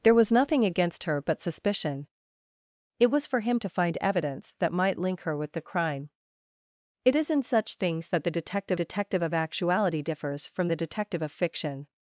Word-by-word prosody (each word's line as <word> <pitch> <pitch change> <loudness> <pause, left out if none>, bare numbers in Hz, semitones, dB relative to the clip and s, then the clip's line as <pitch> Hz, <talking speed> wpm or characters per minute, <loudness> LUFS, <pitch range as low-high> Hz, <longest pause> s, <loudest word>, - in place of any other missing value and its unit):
There 225 - +9
was 230 -1 +6
nothing 260 +1 +5
against 175 -2 0
her 150 -4 -1
but 155 +2 -1
suspicion. 155 -6 -1 0.9
It 240 +1 +6
was 290 +1 +2
for 250 -3 0
him 240 +2 +1
to 200 -4 -4
find 175 -1 0
evidence 170 -8 -1
that 170 -2 +1
might 185 +2 +2
link 185 +1 -2
her 155 -3 -3
with 150 0 -6
the 165 - -4
crime. 155 -5 -3 1.0
It 255 +2 +6
is 310 +1 +2
in 295 -3 +2
such 225 -3 +1
things 165 -3 -2
that 170 -4 0
the 175 - 0
detective 180 +2 -2
detective 185 +2 -2
of 165 0 -1
actuality 170 +1 +1
differs 145 -2 -4
from 180 -1 -2
the 165 - +1
detective 175 +2 -4
of 150 -2 -3
fiction. 150 -5 -3
175 Hz, 190 wpm, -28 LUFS, 160-205 Hz, 1.0 s, There